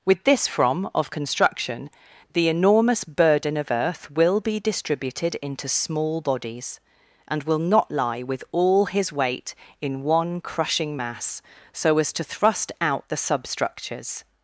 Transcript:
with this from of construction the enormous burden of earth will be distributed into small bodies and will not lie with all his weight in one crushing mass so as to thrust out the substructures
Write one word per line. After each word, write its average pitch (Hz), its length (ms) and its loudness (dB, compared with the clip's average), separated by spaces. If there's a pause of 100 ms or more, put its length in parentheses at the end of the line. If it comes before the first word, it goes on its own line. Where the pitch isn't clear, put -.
with 190 200 4
this 269 240 4
from 139 480 0
of 151 160 0
construction 143 800 -2 (420)
the 165 160 2
enormous 214 540 4
burden 151 520 2
of 147 140 -4
earth 127 400 -2
will 170 320 2
be 214 180 -2
distributed 165 760 -4
into 143 320 -8
small 156 540 -2
bodies 123 580 -4 (480)
and 151 160 -4
will 156 160 0
not 185 320 2
lie 123 320 -2
with 131 280 -4
all 185 340 4
his 190 280 -2
weight 131 400 -2 (260)
in 135 220 -4
one 165 400 0
crushing 151 560 -4
mass 120 460 -8 (300)
so 156 260 2
as 156 160 0
to 160 100 -4
thrust - 560 0
out 147 300 0
the 151 80 -2
substructures - 1040 -4 (200)